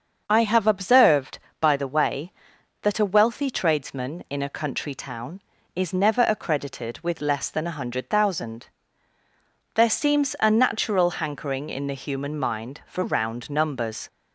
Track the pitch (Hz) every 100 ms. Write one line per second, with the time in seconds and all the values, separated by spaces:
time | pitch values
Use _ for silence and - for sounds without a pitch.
0 | _ _ - 220 214 226 202 202 - 254
1 | 208 147 131 - _ _ 156 143 139 147
2 | 135 123 170 _ _ _ _ _ 208 202
3 | 202 202 226 - 277 - 170 151 - 135
4 | 127 170 - 143 139 - 131 - - 139
5 | - 117 123 185 _ _ _ - 180 185
6 | 202 214 - - - 147 139 - 117 -
7 | 170 165 147 143 - 160 165 151 123 127
8 | 127 214 208 175 117 113 - _ _ _
9 | _ _ _ _ _ _ _ - 233 -
10 | 294 294 285 - 214 220 254 - - 196
11 | 175 - 156 147 147 135 151 - 143 139
12 | - 135 143 151 127 110 117 143 - -
13 | 202 139 113 117 - 143 156 127 113 110
14 | - _ _